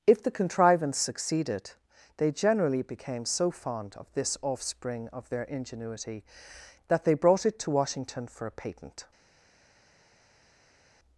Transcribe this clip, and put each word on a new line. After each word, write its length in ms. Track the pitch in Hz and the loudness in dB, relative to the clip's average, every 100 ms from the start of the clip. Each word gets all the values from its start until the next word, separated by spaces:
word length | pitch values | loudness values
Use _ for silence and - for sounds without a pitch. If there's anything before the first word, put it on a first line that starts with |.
| - | 6
If 160 | 220 | 6
the 80 | 254 | 2
contrivance 640 | - 180 - 180 175 147 - | -2 -2 6 6 6 2 -2
succeeded, 720 | - - - 160 139 101 - - _ _ - - | -4 -6 -2 -2 0 -4 -6 -20 _ _ -20 -2
they 140 | 156 | -2
generally 500 | 147 202 220 160 131 | 2 2 4 2 0
became 420 | 127 120 - 123 | -4 -10 -8 -6
so 280 | 117 - 175 | -4 0 0
fond 440 | - 135 117 101 - | -2 -8 -6 -10 -14
of 140 | - | -8
this 220 | 139 131 - | -4 -4 -4
offspring 680 | 143 127 - - 123 117 113 | -4 -4 -6 -8 -8 -6 -8
of 200 | 131 - | -12 -8
their 140 | 123 | -6
ingenuity, 800 | 120 139 123 117 113 110 - 110 _ - - - - _ _ | -4 -6 -8 -8 -10 -8 -10 -10 _ -20 -20 -20 -20 _ _
that 180 | 165 | 2
they 80 | - | 2
brought 320 | 151 175 190 | 6 6 6
it 140 | 220 - | 2 -2
to 120 | - | 0
Washington 560 | 143 139 135 127 - 120 | 0 0 -4 -8 -8 -10
for 200 | - 113 | -8 -10
a 40 | |
patent. 540 | - 107 90 71 - - _ _ _ _ _ _ _ _ _ _ _ _ _ _ _ _ _ _ _ _ | -8 -10 -10 -16 -16 -20 _ _ _ _ _ _ _ _ _ _ _ _ _ _ _ _ _ _ _ _